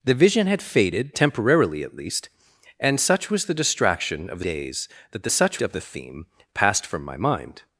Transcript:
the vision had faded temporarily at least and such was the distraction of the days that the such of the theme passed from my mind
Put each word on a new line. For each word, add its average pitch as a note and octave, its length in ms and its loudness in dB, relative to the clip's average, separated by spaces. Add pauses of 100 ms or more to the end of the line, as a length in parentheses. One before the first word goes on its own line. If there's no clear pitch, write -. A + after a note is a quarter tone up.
the C3 100 4
vision F#3+ 340 6
had G3 140 0
faded A2 520 0
temporarily A#2+ 720 2
at C2 120 -12
least - 340 -8 (500)
and C#3 200 0
such - 300 0
was G#3 160 -2
the - 80 -4
distraction F#2 760 -2
of F2 100 -12
the F2+ 60 -6
days D2 480 -6 (220)
that - 120 -10
the A2+ 80 -4
such - 320 2
of G#2+ 100 -2
the F#2+ 80 -6
theme C2+ 460 -14 (280)
passed G2+ 320 2
from D2 180 -8
my C#2 120 -10
mind D2+ 480 -4 (160)